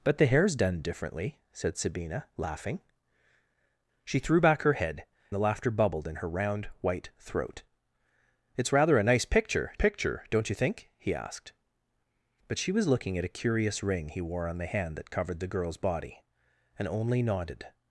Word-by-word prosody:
"But 145 +2 +3
the 155 - +8
hair's 150 - +5
done 95 -8 +1
differently," - - -6
said - - -3
Sabina, 85 -1 -4
laughing. - - -5 1.2
She - - -1
threw 155 +6 +4
back 155 -3 +7
her 150 - +6
head, 80 - -4 0.3
the 100 - -1
laughter 105 +4 +1
bubbled 105 -9 +1
in 80 - -8
her 90 - -5
round 105 +4 -2
white 90 -1 -2
throat. - - -5 0.9
"It's 125 +2 0
rather 150 +3 +7
a 100 - +3
nice 125 -2 +5
picture 220 0 +2
picture, 210 0 0
don't 110 0 +1
you - - 0
think?" - - -2
he - - -2
asked. - - -9 1.0
But - - -3
she 185 - 0
was 220 +1 +2
looking 105 -8 +1
at 85 - -1
a 90 - -7
curious 110 -3 +1
ring 90 -6 -2
he 90 - -6
wore 85 0 -4
on 85 +1 -5
the 85 - -4
hand 85 -7 -3
that - - -11
covered 90 -3 -3
the 90 - -4
girl's 90 -4 -3
body, - - -4 0.6
and - - -2
only 120 +4 0
nodded. 95 -7 -3
105 Hz, 180 wpm, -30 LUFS, 90-130 Hz, 1.2 s, the